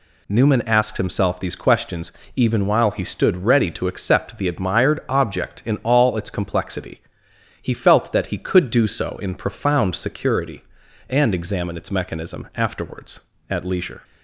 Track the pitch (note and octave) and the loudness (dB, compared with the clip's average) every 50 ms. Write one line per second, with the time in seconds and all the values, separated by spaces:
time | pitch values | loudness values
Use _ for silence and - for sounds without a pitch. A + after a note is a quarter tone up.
0 | _ _ _ _ _ - G2+ A2+ C3 D3 C#3 B2 - A2+ A2+ G#2+ G#2+ - - - | _ _ _ _ _ 0 2 4 6 6 4 4 2 2 2 2 2 0 -2 -2
1 | F#2+ F#2 - - G2 F2+ F2 - - F2+ - - - C3+ A#2+ G#2 - - F2+ E2+ | -2 -2 0 2 0 0 0 -2 -4 -6 -6 0 2 2 2 2 0 -6 -6 -6
2 | E2 - _ - - - - - A#2+ A2 A2 G#2 G2 G2 G#2 A2+ A#2+ G#2 - - | -6 -8 _ -16 -20 -8 -2 0 2 2 2 0 0 2 2 2 2 0 0 -2
3 | F#2+ - - - C#3+ A#2+ F2 F2+ F#2 G#2+ C3+ C#3+ A2+ F2 - - G2 F2+ - - | -6 -6 -2 0 0 0 0 0 2 2 2 2 2 -2 -4 -4 -4 -4 -4 -4
4 | - - D3+ - - - - - G2 F2+ E2+ - F#2 F#2 G2 A2+ B2+ C#3+ D3+ D3 | 0 0 0 0 0 -6 -8 -4 -4 -2 -2 -2 -4 0 2 2 2 2 0 -2
5 | - - C3 C#3 C3+ G#2+ F#2+ F2+ D#2 - - - - A#2 G#2+ - - A#2 B2 B2 | -4 -2 0 0 0 0 -2 -6 -6 -6 -10 -12 -4 -4 -4 -2 0 2 4 4
6 | B2 B2+ G#2 A2 - - - - G2+ - - G2 - - - D2 C#2+ - - _ | 4 4 2 -2 -6 -4 -4 -4 -4 -2 -2 -2 -2 -2 -8 -8 -8 -10 -18 _
7 | _ _ _ _ _ _ _ _ _ _ _ _ _ - B2 - - F#3 E3 B2+ | _ _ _ _ _ _ _ _ _ _ _ _ _ -4 -4 2 6 6 6 6
8 | - - - G2+ F#2 - - F#2+ - - - F#3 D3+ A#2+ A2 A#2+ A2 G#2 - - | 4 0 -2 -2 0 0 -6 -8 -6 4 4 4 4 4 2 2 2 2 0 -2
9 | D#2+ D#2 - - G2+ F#2+ F2+ - - G2 - - - C#3+ D3 C#3 A2 F#2 F2 - | -4 -4 -4 -6 -6 -6 -6 -4 -6 -6 -6 -2 -2 0 2 2 2 0 0 -2
10 | - G2+ - - - C3+ A#2 F#2 E2 D#2+ D#2 - _ - - - _ _ _ - | -4 -4 -6 -2 -2 0 0 0 -2 -6 -12 -16 _ -20 -20 -20 _ _ _ -20
11 | - - - - D3 A#2 F#2+ F2 E2+ F2+ G2 F2+ F2 F2 E2+ E2+ - - G2 F#2 | -10 -2 0 2 2 2 2 0 -2 -2 -2 -2 -2 -4 -6 -8 -6 -2 -2 -2
12 | F2 - - D#2+ E2 E2 - - - - _ - A#2 G#2+ - - F2 D#2+ - - | -2 -2 -6 -6 -6 -8 -8 -10 -12 -10 _ -4 -4 -4 -2 -6 -8 -8 -10 -12
13 | - - - - _ _ _ _ _ _ G2 F2+ E2+ F2+ F#2 F2+ E2+ - - - | -6 -6 -6 -6 _ _ _ _ _ _ -4 -4 -2 -2 -2 -2 -4 -8 -12 -16
14 | - _ _ _ | -20 _ _ _